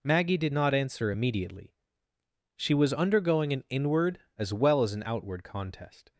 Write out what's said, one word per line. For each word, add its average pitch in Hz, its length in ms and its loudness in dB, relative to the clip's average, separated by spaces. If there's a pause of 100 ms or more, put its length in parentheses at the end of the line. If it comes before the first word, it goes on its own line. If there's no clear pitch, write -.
Maggie 175 340 2
did 151 160 0
not 143 220 2
answer 135 380 0
immediately. 101 640 -4 (800)
She - 180 0
was 143 200 4
undergoing 165 580 2
an 135 180 -4
inward 156 500 0 (180)
as 104 160 -4
well 135 300 4
as 104 100 -2
an 104 100 -8
outward 101 400 -6
contest. - 760 -12